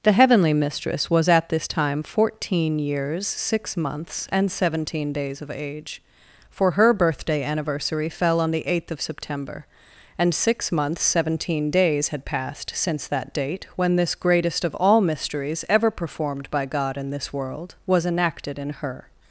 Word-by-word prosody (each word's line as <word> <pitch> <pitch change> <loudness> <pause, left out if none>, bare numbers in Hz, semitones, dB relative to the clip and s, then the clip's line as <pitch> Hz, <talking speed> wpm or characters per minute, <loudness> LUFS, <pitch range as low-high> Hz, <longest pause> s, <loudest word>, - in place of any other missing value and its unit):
The 215 - +6
heavenly 215 -9 +7
Mistress 150 +1 -1
was 165 +1 +4
at 165 -1 +5
this 160 -1 -1
time 145 -1 -1
fourteen 175 -5 0
years, 145 +6 -2
six 215 -3 -2
months 150 0 -4
and 195 0 +2
seventeen 160 -4 -2
days 140 0 -5
of 145 - -9
age; 150 +1 -8 0.5
for 190 -2 +2
her 220 +6 +6
birthday 165 - +1
anniversary 150 +1 -2
fell 165 0 +1
on 165 -1 +1
the 160 -1 -2
eighth 175 -2 -1
of 165 -3 -6
September 145 -2 -7 0.5
and 175 0 +3
six 230 +8 +1
months 160 0 -1
seventeen 160 -2 +1
days 155 -4 +3
had 145 -3 -7
passed 135 +3 -5
since 150 -6 -1
that 135 -3 -4
date, 150 +5 -4
when 180 -1 +2
this 175 -2 +2
greatest 175 -1 +2
of 165 - -2
all 205 +5 +5
mysteries 155 -2 -2
ever 220 +2 +5
performed 150 -7 -5
by 145 -2 -1
God 135 -1 -3
in 140 0 -5
this 140 -1 -5
world, 140 +5 -7
was 180 -2 +2
enacted 170 -5 -1
in 140 0 -5
Her. 140 -3 -8
160 Hz, 165 wpm, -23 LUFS, 145-175 Hz, 0.5 s, heavenly